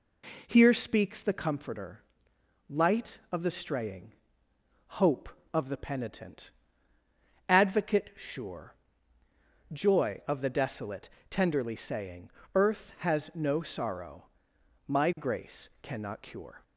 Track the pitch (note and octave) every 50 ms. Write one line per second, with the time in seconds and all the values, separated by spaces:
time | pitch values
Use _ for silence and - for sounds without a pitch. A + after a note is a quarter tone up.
0 | _ _ _ _ - - - - - _ - A#3 A#3 A#3+ A#3 - - - - G#3+
1 | G#3 G3 - - - G#3+ F#3+ - - E3 C#3+ C3+ - - A2 G#2 G2 E2+ - -
2 | _ _ _ _ _ _ _ _ _ _ _ _ _ - B2+ D3+ E3 F3 G#3 A#3
3 | A#3 - - - _ _ - E3+ E3+ F3+ E3 - - - D3+ B2+ A2+ G#2 F#2 F#2
4 | G2 A2+ - _ _ _ _ _ _ _ _ _ _ _ _ _ _ _ - -
5 | G3 E3+ C3 - - - - _ _ _ - D#3+ C#3 C3 C#3 - - - C#3 C3
6 | A#2+ G#2+ - - - F#2 F2+ - - - _ _ _ _ _ _ _ _ _ _
7 | _ _ _ _ _ _ _ _ _ - F#3 F#3 G#3 G3 F#3+ G#3+ G3+ - G#3 G3+
8 | - - - - - - - C#3 A#2 F#2+ F2+ D#2+ D2+ - - _ _ _ _ _
9 | _ _ _ _ _ _ _ _ _ _ _ _ _ _ D#3+ - - G#3 G3 F3
10 | B2+ G#2+ G2+ - - - D3 C3+ C3 C3 B2 C#3+ C3+ B2+ - - B2+ G#2 G2+ -
11 | - - - _ _ _ - - F#3+ F3 D3+ C#3+ A#2+ A#2 A2+ - - - C3 A2
12 | G2+ F#2 F2 F2 F2 - _ - - - _ F#3+ G3 G#3+ G#3+ - - - - -
13 | - F3+ D#3 D#3 D3 - - E3+ D3+ C#3+ C#3+ E3 D#3 - - - B2+ A2 F#2+ F2+
14 | F2 D#2 D2 F2 - _ _ _ _ _ _ _ _ _ _ _ _ - C#3 C#3
15 | D3 F3 F3 - - C3+ A2 F2+ F#2+ - - - - - _ _ - - C3+ A2
16 | G#2 G2+ G2 - - - - G#2+ D#2+ A#1+ - - _ _ _